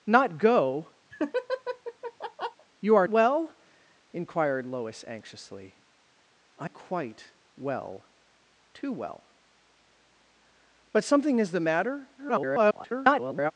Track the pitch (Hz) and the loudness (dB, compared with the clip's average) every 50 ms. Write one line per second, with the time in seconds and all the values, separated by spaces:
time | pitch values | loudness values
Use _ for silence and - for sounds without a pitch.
0 | _ 208 220 247 269 226 170 143 208 220 247 220 143 131 131 151 165 - _ _ | _ 4 4 4 4 4 -2 2 2 4 4 4 2 2 0 -4 -8 -10 _ _
1 | _ _ - - 311 285 - 508 508 - 508 508 _ 494 494 - _ 466 466 _ | _ _ -6 -6 -6 -4 -4 -6 -4 -4 -8 -8 _ -10 -10 -10 _ -16 -14 _
2 | - 466 _ _ - 466 - - 349 466 - _ _ _ _ _ - 208 220 202 | -14 -14 _ _ -14 -12 -10 -8 -10 -10 -10 _ _ _ _ _ 2 4 6 6
3 | 180 196 214 226 226 240 277 320 330 311 - _ _ _ _ _ _ _ _ _ | 6 4 4 4 4 4 2 0 -2 -4 -10 _ _ _ _ _ _ _ _ _
4 | _ _ - 170 175 - - 175 156 143 135 131 123 127 127 127 117 110 110 - | _ _ -10 -8 -8 -6 -2 -2 0 0 0 -2 -4 -6 -8 -8 -8 -8 -10 -12
5 | - - 117 110 - - - 104 - - 101 98 95 95 _ _ _ _ _ _ | -14 -14 -14 -14 -14 -18 -20 -20 -18 -16 -16 -16 -16 -20 _ _ _ _ _ _
6 | _ _ _ _ _ _ _ _ _ _ _ - 143 175 _ - - - 185 175 | _ _ _ _ _ _ _ _ _ _ _ -14 -14 -14 _ -16 -10 -6 -6 -6
7 | 147 113 107 - - - _ _ _ _ _ - 127 139 131 107 - - 95 95 | -6 -8 -12 -16 -20 -20 _ _ _ _ _ -8 -6 -6 -6 -6 -6 -10 -14 -14
8 | _ _ _ _ _ _ _ _ _ _ _ _ _ _ _ - - 277 233 139 | _ _ _ _ _ _ _ _ _ _ _ _ _ _ _ -10 -8 -8 -6 -6
9 | 104 - - - _ _ _ _ _ _ _ _ _ _ _ _ _ _ _ _ | -8 -8 -10 -14 _ _ _ _ _ _ _ _ _ _ _ _ _ _ _ _
10 | _ _ _ _ _ _ _ _ _ _ _ _ _ _ _ _ _ _ - 214 | _ _ _ _ _ _ _ _ _ _ _ _ _ _ _ _ _ _ 0 0
11 | 208 - 285 285 262 302 262 233 214 175 170 180 165 160 160 165 190 240 277 285 | 2 4 2 4 4 4 2 2 2 2 0 0 2 2 2 2 0 -2 -4 -8
12 | 269 _ _ - 277 285 240 - 269 262 269 247 214 208 - - - - 233 262 | -12 _ _ -14 -4 -2 -2 0 0 0 2 4 4 4 4 0 -6 -8 -8 2
13 | 269 269 294 254 240 262 - - 285 311 _ | 4 4 4 4 -2 -6 -4 -2 -2 -2 _